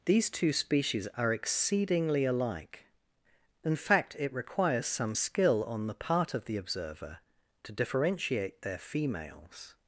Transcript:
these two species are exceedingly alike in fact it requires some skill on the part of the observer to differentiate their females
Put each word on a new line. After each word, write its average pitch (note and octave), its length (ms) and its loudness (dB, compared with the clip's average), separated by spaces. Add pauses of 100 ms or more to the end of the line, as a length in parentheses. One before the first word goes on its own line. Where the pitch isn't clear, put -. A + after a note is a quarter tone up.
these A3 260 4
two D#3+ 200 2
species C#3 640 2
are A#2 160 2
exceedingly E3 920 2
alike B2 600 -2 (760)
in D#3 120 2
fact - 420 2
it C#3 160 -2
requires B2+ 540 0
some A2 280 -2
skill B2+ 520 2
on A2 220 -4
the G#2+ 80 -6
part E3+ 380 0
of B2 120 -4
the A2 100 -4
observer D#2+ 640 -6 (440)
to - 100 -12
differentiate B2+ 880 -2
their F#2+ 180 -4
females E2 960 -6 (140)